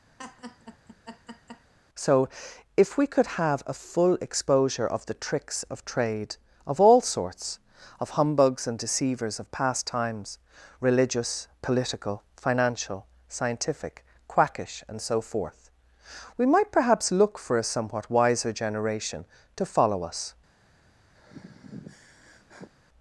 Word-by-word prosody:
So, 135 -3 +3 0.5
if 400 -6 +5
we 285 0 +4
could 260 -6 0
have 145 -4 +1
a - - -6
full 180 +1 +2
exposure 135 -3 +1
of - - -5
"the - - -7
tricks - - -4
of - - -13
trade" 110 -3 -3 0.3
of 145 +6 -4
all 230 +5 +10
sorts, 90 - -4 0.4
of - - -6
humbugs 145 -4 +3
and 120 -2 -4
deceivers 115 -1 -1
of 105 -3 -15
past 130 -2 -1
times, 110 - -4 0.4
religious, 125 -2 +1
political, 120 -5 -2
financial, 120 - -1 0.2
scientific, 120 - -5 0.2
quackish - - 0
and 110 0 -12
so 115 -2 -1
forth, 65 - -8 0.7
we 245 - +3
might 385 +9 +5
perhaps 245 - +4
look 205 +3 +3
for 120 - 0
a 115 - -1
somewhat 110 -2 -4
wiser 120 -1 +3
generation 110 0 -4 0.3
to - - -2
follow - - +2
us. - - -7
125 Hz, 110 wpm, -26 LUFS, 110-150 Hz, 0.7 s, all